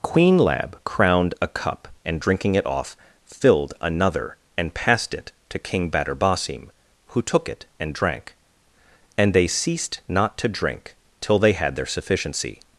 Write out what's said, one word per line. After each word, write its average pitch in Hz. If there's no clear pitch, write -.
Queen 180
Lab 87
crowned 90
a 92
cup -
and 82
drinking 95
it 98
off, -
filled 76
another 82
and 85
passed -
it -
to -
King 90
Badr 73
Basim, 78
who 120
took -
it -
and 78
drank; -
and 104
they 90
ceased -
not 98
to 131
drink 76
till 107
they 104
had 73
their 67
sufficiency. -